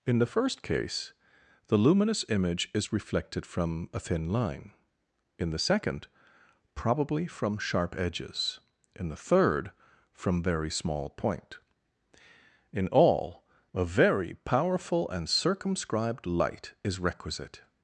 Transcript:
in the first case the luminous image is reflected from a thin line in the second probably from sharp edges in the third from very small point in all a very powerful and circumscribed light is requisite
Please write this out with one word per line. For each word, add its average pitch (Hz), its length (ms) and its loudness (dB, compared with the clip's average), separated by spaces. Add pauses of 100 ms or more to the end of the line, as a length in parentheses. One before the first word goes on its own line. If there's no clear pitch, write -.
in 120 140 4
the 117 60 6
first 247 380 0
case - 500 -4 (540)
the 110 100 4
luminous 175 500 4
image 92 460 0
is - 180 -2
reflected 92 540 -2
from 85 480 -4
a - 60 -6
thin 80 320 -2
line 92 400 -4 (680)
in 85 140 -2
the 78 80 -2
second 92 480 -2 (680)
probably 147 540 0
from 107 300 -4
sharp 90 380 0
edges - 640 -4 (360)
in 85 140 -4
the 76 60 -6
third 107 560 2 (400)
from 90 300 0
very 80 300 0
small 73 380 -4
point - 500 -6 (1120)
in 95 160 0
all 123 560 4 (300)
a 92 100 2
very 98 500 2 (100)
powerful 170 680 0
and 82 180 -4
circumscribed 147 1000 -2
light 85 560 0
is 92 160 -2
requisite 85 640 -6 (220)